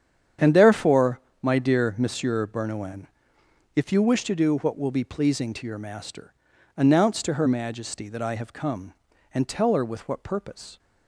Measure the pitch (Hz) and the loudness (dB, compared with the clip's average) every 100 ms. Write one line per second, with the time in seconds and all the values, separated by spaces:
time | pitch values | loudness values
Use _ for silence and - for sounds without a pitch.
0 | _ _ _ - 151 160 220 208 170 135 | _ _ _ 2 4 8 8 6 4 4
1 | 127 123 _ _ 131 131 127 127 120 101 | 2 -2 _ _ 0 0 2 2 2 0
2 | 123 - 127 113 104 113 110 107 95 95 | -4 -2 -4 -2 -4 -6 -6 -6 -10 -12
3 | - _ _ _ _ _ _ - - 196 | -18 _ _ _ _ _ _ -4 0 2
4 | 220 247 - 175 156 147 156 - 139 131 | 2 0 -2 0 0 0 -2 -2 -4 -4
5 | 123 - 147 135 120 107 117 107 107 107 | -6 -2 0 0 -6 -8 -10 -10 -12 -12
6 | - - - _ _ _ _ - 139 156 | -14 -18 -20 _ _ _ _ 2 4 6
7 | 214 - - 143 151 120 117 117 110 - | 4 0 -4 -2 0 -2 -4 -10 -12 -12
8 | 104 113 113 110 113 - 151 107 95 _ | -12 -6 -6 -6 -10 -8 -6 -6 -10 _
9 | _ _ _ 127 131 - 233 180 117 113 | _ _ _ -4 -4 0 0 2 -2 -8
10 | - 135 - 202 - - - - _ _ | -8 -10 -6 -8 -8 -20 -20 -20 _ _